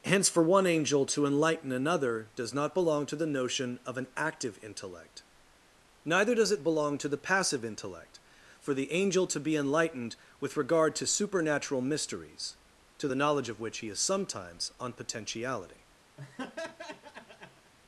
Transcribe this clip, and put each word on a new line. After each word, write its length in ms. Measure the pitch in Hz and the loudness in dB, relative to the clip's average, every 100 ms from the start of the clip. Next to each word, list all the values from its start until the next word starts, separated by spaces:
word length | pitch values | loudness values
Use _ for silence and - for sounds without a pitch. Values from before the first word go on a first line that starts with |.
Hence 260 | - 196 185 | 4 4 4
for 120 | 175 | 4
one 240 | 160 196 | 6 6
angel 400 | 190 160 131 139 135 | 6 2 4 2 2
to 200 | 147 143 | 2 2
enlighten 440 | 143 160 160 135 | 4 4 2 -2
another 600 | 127 143 175 131 113 107 | -2 2 2 0 -2 -6
does 200 | - 113 | -8 -4
not 180 | 131 147 | -2 0
belong 320 | 185 170 147 | 2 2 2
to 100 | 143 | -2
the 120 | 151 160 | -4 -2
notion 520 | 139 127 - 127 123 | 0 -2 -2 -4 -6
of 140 | - 123 | -8 -8
an 80 | 131 - | -6 -4
active 400 | 156 - 127 98 | -4 -4 -8 -8
intellect: 580 | 110 98 98 85 82 - - - - _ _ _ _ _ | -14 -12 -12 -14 -18 -20 -20 -20 -20 _ _ _ _ _
neither 300 | 143 175 214 | 2 4 6
does 160 | 226 196 | 4 4
it 140 | 208 | 4
belong 340 | 147 156 147 143 | 2 2 2 0
to 100 | 147 | -2
the 120 | 143 | -4
passive 440 | - 190 180 139 | 2 2 2 0
intellect 560 | 113 101 101 85 - - - - - - | -4 -8 -10 -12 -18 -20 -20 -20 -20 -12
for 140 | - | -4
the 180 | 135 139 | -2 0
angel 360 | 170 196 180 180 | 0 2 2 2
to 120 | 156 | 0
be 160 | 147 | 0
enlightened 600 | 151 139 151 165 135 117 - - - | 0 2 2 2 -2 -8 -10 -20 -8
with 180 | 143 151 | -4 -2
regard 400 | 135 165 156 - | 2 4 4 2
to 100 | 135 | -2
supernatural 760 | - 202 190 156 143 - 135 | 0 0 0 2 0 0 -2
mysteries, 760 | 127 151 - 98 76 - - - _ _ - - | 0 -2 -4 -8 -10 -12 -12 -12 _ _ -20 -6
to 120 | 147 | -4
the 80 | 135 | 0
knowledge 340 | 147 147 123 | 2 0 -2
of 80 | 107 | -6
which 220 | 113 - | -8 -6
he 100 | 110 | -8
is 80 | 95 | -4
sometimes 760 | - 196 190 110 87 85 - - | 0 0 -2 -8 -10 -10 -10 -8
on 120 | 123 | -10
potentiality. 960 | 117 117 117 101 113 123 120 85 - - - _ - 135 - 262 - 330 - 349 415 294 247 240 214 185 - _ _ | -8 -10 -8 -8 -6 -4 -6 -8 -18 -20 -20 _ -20 -18 -12 -12 -10 -12 -12 -16 -16 -18 -20 -20 -20 -20 -20 _ _